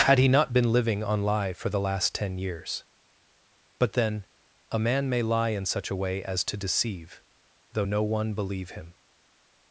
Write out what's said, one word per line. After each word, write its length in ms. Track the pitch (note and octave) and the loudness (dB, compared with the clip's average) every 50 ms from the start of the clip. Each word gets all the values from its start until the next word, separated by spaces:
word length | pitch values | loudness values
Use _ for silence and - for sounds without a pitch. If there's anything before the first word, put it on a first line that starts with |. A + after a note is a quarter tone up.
| - | 4
Had 120 | - C#3 | 4 6
he 100 | B2 C3 | 6 6
not 240 | C3 C3 C#3+ D#3 - | 6 6 4 4 4
been 200 | A#2+ B2 A#2+ A#2 | 4 4 4 6
living 320 | A2+ B2 A#2 A2+ G#2 G2+ G#2+ | 4 4 4 2 0 0 0
on 180 | G#2 G#2+ G#2 | 0 0 2
lie 320 | G2+ G#2 G#2 G#2+ G2+ F#2+ F#2 | 2 2 2 2 0 -2 -4
for 160 | - - G#2 | -2 -4 0
the 100 | F#2 G2+ | 0 2
last 360 | G2+ G2 F#2+ F#2+ - - - | 0 0 0 0 -2 -2 -2
ten 240 | - G#2+ F#2+ F#2 F#2 | -2 -4 -4 -2 -4
years? 460 | F#2+ F#2 F2 E2 - - - - - _ _ _ _ _ _ _ _ _ _ _ _ _ _ _ _ _ _ _ | -4 -4 -4 -6 -8 -10 -10 -10 -10 _ _ _ _ _ _ _ _ _ _ _ _ _ _ _ _ _ _ _
But 140 | B2 A2+ - | 0 0 2
then 320 | B2 A2+ A2 G#2+ G#2+ G2+ _ _ _ _ _ _ _ _ _ | 0 0 0 0 -4 -8 _ _ _ _ _ _ _ _ _
a 80 | - A2 | -2 0
man 300 | A2 A#2 B2+ C#3 C#3 C3 | 0 2 0 0 0 0
may 120 | B2+ B2 | 0 0
lie 280 | A2+ A2 A2+ A2+ A#2 A2+ | 0 0 0 0 0 0
in 160 | A2 G2 G2 | -2 -2 -4
such 260 | - - G#2 - - | -2 -4 -4 -4 -4
a 40 | G2+ | -4
way 280 | F#2 F#2+ F#2 F#2 G2 - | -2 -2 -2 -2 -4 -4
as 200 | - F#2+ F#2 - | -4 -4 -4 -4
to 100 | - - | -4 -6
deceive, 680 | G2+ G2+ F#2 - - - A#2 G2 E2+ E2 F2 - - _ _ _ _ _ _ _ _ _ _ - | -6 -4 -4 -2 -2 -2 -2 -4 -6 -10 -14 -18 -20 _ _ _ _ _ _ _ _ _ _ -2
though 100 | A2 | -2
no 220 | G2+ G2 G#2 G#2 | 0 0 0 0
one 320 | G#2+ G#2+ A2 G#2+ A2 A2 G#2 | 0 0 0 -2 -2 -2 -2
believe 360 | G2+ G2+ F#2+ G2+ F#2+ F#2 F2+ | -4 -4 -4 -4 -6 -6 -8
him. 220 | - G#2 E2 E2+ E2+ _ _ _ _ _ _ _ _ _ _ _ _ _ _ _ | -10 -14 -14 -14 -18 _ _ _ _ _ _ _ _ _ _ _ _ _ _ _